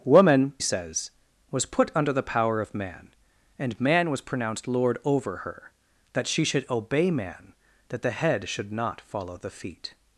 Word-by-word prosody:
"Woman," 140 -7 +8
says, 85 -6 -1 0.4
"was 130 -1 0
put 260 -1 +2
under 150 -2 +3
the 135 -1 0
power 115 -2 +1
of 105 - -6
man, 95 -4 -9 0.4
and 120 -7 -5
man 160 +6 +4
was 135 -3 -3
pronounced 115 -3 -4
lord 125 -1 +1
over 140 -2 0
her; - - -11 0.4
that - - -2
she 160 - +2
should 140 -3 0
obey 140 - +1
man, 100 - -6 0.3
that - - -8
the - - 0
head - - 0
should 100 - -5
not 110 -2 -4
follow 90 -2 -9
the - - -10
feet. - - -12
125 Hz, 170 wpm, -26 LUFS, 110-145 Hz, 0.4 s, Woman